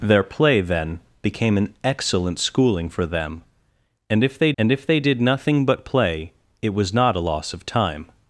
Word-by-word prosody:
Their 105 -3 +5
play, 150 -6 +3
then, 85 -2 -3 0.2
became 105 0 0
an 105 +2 -2
excellent 90 -9 -1
schooling 105 -11 +1
for 90 +2 -3
them; 80 -1 -6 0.7
and 110 +2 +3
if 135 0 0
they 155 +1 +4
and 110 +2 +2
if 135 0 0
they 160 0 +3
did 140 -4 +1
nothing 135 +3 +2
but 130 - +1
play 90 - -1 0.3
it 110 - -1
was 105 -1 -1
not 125 -2 +3
a - - -2
loss 80 -3 -3
of - - -14
time. - - -2
110 Hz, 190 wpm, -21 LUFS, 85-130 Hz, 0.7 s, Their